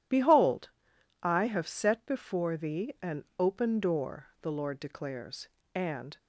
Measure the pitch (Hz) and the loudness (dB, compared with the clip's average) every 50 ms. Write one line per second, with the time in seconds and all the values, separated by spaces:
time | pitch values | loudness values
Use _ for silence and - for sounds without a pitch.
0 | _ _ 262 262 254 302 320 277 190 135 120 - - - _ _ _ _ _ _ | _ _ 2 4 6 8 8 8 8 6 2 0 -8 -20 _ _ _ _ _ _
1 | _ _ _ _ - 175 170 175 208 240 214 185 160 - - - - 208 226 220 | _ _ _ _ -2 0 2 2 2 2 0 -4 -4 -4 -8 0 2 2 2 2
2 | _ - 277 254 - - - 180 170 170 165 156 160 151 151 165 208 277 - _ | _ -6 -6 -6 -6 -4 -4 -2 -2 -2 -2 -4 -4 -4 -4 -4 -6 -6 -8 _
3 | - 180 151 147 - _ _ - 185 190 190 - 240 226 226 220 190 180 170 151 | -8 -6 -6 -8 -10 _ _ 0 0 0 0 0 0 0 0 0 2 0 0 0
4 | 131 - - - - - _ _ - 165 151 147 147 143 143 139 - 143 - - | -2 -4 -8 -12 -16 -20 _ _ -6 -4 -4 -4 -4 -6 -6 -8 -10 -12 -10 -8
5 | 151 139 135 123 107 - 131 - - _ _ _ _ _ _ 180 185 170 147 123 | -8 -8 -8 -8 -10 -12 -14 -16 -16 _ _ _ _ _ _ -4 -4 -4 -4 -6
6 | 120 139 147 _ _ | -10 -12 -16 _ _